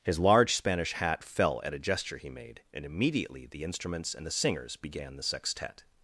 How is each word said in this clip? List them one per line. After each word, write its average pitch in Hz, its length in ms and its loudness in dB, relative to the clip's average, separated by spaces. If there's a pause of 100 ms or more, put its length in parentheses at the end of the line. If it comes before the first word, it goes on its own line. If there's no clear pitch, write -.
His 85 140 2
large 104 380 8
Spanish 87 380 0
hat 82 300 0
fell 73 400 2
at 73 120 -4
a 71 40 -8
gesture 90 380 -2
he - 140 -12
made, 117 300 -16 (100)
and - 140 -10
immediately 82 600 -2
the 71 180 -8
instruments 85 500 -4
and 78 120 -10
the 82 60 -4
singers 73 460 -2
began 71 380 -8
the 69 60 -10
sextet. - 640 -6 (200)